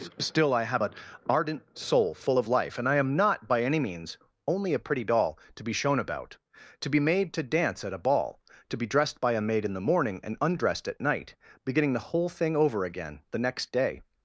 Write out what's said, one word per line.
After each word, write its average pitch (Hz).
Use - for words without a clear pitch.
Still 147
I 113
have 117
an 104
ardent 151
soul 104
full 127
of 113
life, 110
and 123
I 139
am 139
not, 185
by 117
any 147
means, 87
only 185
a 120
pretty 127
doll 101
to 107
be 110
shown 139
about, 73
to 139
be 147
made 170
to 156
dance 131
at 95
a 87
ball, 113
to -
be 117
dressed 147
by 123
a 110
maid 107
in 101
the 95
morning 139
and 107
undressed 143
at -
night 123
beginning 135
the 113
whole 170
thing 160
over 123
again 82
the 117
next 127
day." 123